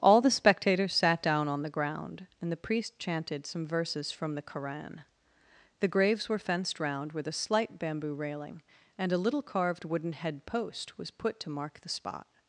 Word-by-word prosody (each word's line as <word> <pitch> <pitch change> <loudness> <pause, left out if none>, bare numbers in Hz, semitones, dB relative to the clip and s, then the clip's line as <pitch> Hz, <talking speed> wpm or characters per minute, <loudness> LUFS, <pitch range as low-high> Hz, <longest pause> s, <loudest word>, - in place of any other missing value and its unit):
All 205 +3 +12
the 270 +2 +6
spectators 195 -4 +5
sat 170 -1 +6
down 150 -2 +3
on 145 0 -1
the 155 - -4
ground, 150 +5 -4 0.2
and 170 -1 -3
the 165 - -2
priest 225 +6 -2
chanted 160 -4 -4
some 165 -1 -5
verses 165 -2 -1
from 160 -2 -5
the 145 - -5
Koran. 140 0 -9 0.8
The 200 - +4
graves 200 +3 +4
were 220 -1 0
fenced 180 -2 -1
round 145 0 -2
with 155 -1 -5
a 155 - -4
slight 215 +8 +1
bamboo 155 -2 -4
railing, 150 +2 -7 0.4
and 185 -1 -1
a 180 - +4
little 235 +10 +1
carved 180 -6 -1
wooden 170 0 -2
head 155 -2 -6
post 235 -1 -5
was - - -7
put 225 - -4
to 160 - -7
mark 145 0 -7
the - - -12
spot. - - -5
165 Hz, 190 wpm, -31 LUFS, 150-195 Hz, 0.8 s, All